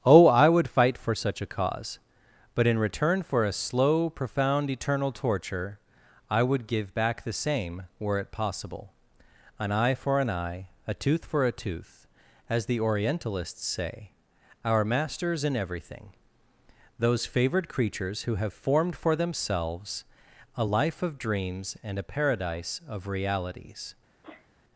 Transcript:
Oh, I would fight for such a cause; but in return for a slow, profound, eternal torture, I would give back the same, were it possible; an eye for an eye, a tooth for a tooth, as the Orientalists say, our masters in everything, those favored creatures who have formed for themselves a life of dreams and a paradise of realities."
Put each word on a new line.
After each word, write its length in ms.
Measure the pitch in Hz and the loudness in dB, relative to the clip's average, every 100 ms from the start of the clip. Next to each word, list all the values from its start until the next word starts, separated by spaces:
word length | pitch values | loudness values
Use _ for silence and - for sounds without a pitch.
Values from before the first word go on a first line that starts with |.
Oh, 220 | 123 160 | 10 10
I 240 | 165 120 156 | 10 8 6
would 180 | 170 156 | 6 2
fight 300 | - 123 131 | 2 2 2
for 160 | - | -4
such 300 | 110 104 - | -2 -4 -4
a 80 | 101 | -8
cause; 480 | - 92 - - - _ _ _ _ _ | -2 -2 -2 -10 -14 _ _ _ _ _
but 100 | - | 2
in 140 | 117 113 | 2 4
return 420 | 107 - 151 190 | 0 0 0 0
for 240 | 175 127 | 0 2
a 80 | 104 | 2
slow, 560 | - - 123 139 160 165 | -2 -4 2 4 4 0
profound, 640 | - 127 - 135 143 143 | -4 -4 0 0 0 -2
eternal 400 | 127 - 139 139 | -4 -2 0 -2
torture, 640 | 127 131 98 - 92 95 104 _ _ _ _ _ | -2 -2 -2 -2 -6 -6 -10 _ _ _ _ _
I 140 | 107 | 0
would 240 | 127 135 | 2 0
give 300 | 110 113 98 | -2 -4 -2
back 280 | 113 113 120 | -2 -2 -2
the 100 | - | -8
same, 500 | 104 151 143 87 87 92 _ | -6 -2 -2 -4 -8 -14 _
were 180 | 104 101 | -2 -2
it 140 | 98 | -4
possible; 600 | - 107 - 87 87 - _ _ _ - - - - | -4 -4 -4 -10 -12 -14 _ _ _ -20 -20 -20 -6
an 120 | 104 | -2
eye 220 | 104 120 | 2 2
for 260 | 135 139 139 | 0 0 0
an 120 | 127 | 0
eye, 340 | 87 87 90 95 - - | -2 -4 -8 -12 -12 -8
a 80 | |
tooth 280 | 104 139 160 | -2 0 0
for 220 | - 151 | -2 0
a 60 | 127 | 0
tooth, 560 | - 104 85 - - _ _ _ _ _ | -2 -6 -8 -10 -20 _ _ _ _ _
as 160 | 113 | -4
the 140 | 107 120 | 0 0
Orientalists 840 | 110 104 107 170 117 98 82 - | 2 2 0 -2 -4 -4 -6 -8
say, 460 | - - 85 - 104 _ _ _ _ - | -8 -4 -6 -8 -18 _ _ _ _ -8
our 180 | 117 110 | 0 0
masters 600 | 104 123 156 - 175 165 | 2 0 -2 -4 -4 -2
in 120 | 147 | -2
everything, 540 | 127 90 87 - - 98 _ _ _ _ _ _ _ - - | -2 -4 -6 -10 -18 -18 _ _ _ _ _ _ _ -20 0
those 300 | 117 120 - | 2 2 0
favored 420 | 123 131 151 - | 2 2 2 -2
creatures 540 | - 110 - 95 104 | 0 0 0 -6 -4
who 120 | - | -4
have 180 | 104 107 | -2 -2
formed 400 | - - 147 175 | -4 0 2 2
for 200 | 156 165 | -2 0
themselves 880 | 156 175 160 - 92 82 85 104 - - _ _ - - - | 0 -2 -4 -2 -2 -2 -6 -10 -12 -14 _ _ -20 -14 -4
a 80 | |
life 380 | 107 107 156 - | 0 2 0 -2
of 160 | 175 139 | -6 -4
dreams 580 | 113 101 92 92 98 - | -2 -2 -2 -6 -10 -10
and 140 | 107 98 | -6 -6
a 120 | - | -6
paradise 680 | 143 147 110 90 82 85 - 160 | -2 0 0 -2 -4 -8 -12 -10
of 180 | 107 95 | -8 -4
realities." 920 | 98 98 98 90 - - - - - _ _ - - _ _ _ | -2 0 -2 -4 -10 -16 -16 -18 -18 _ _ -20 -20 _ _ _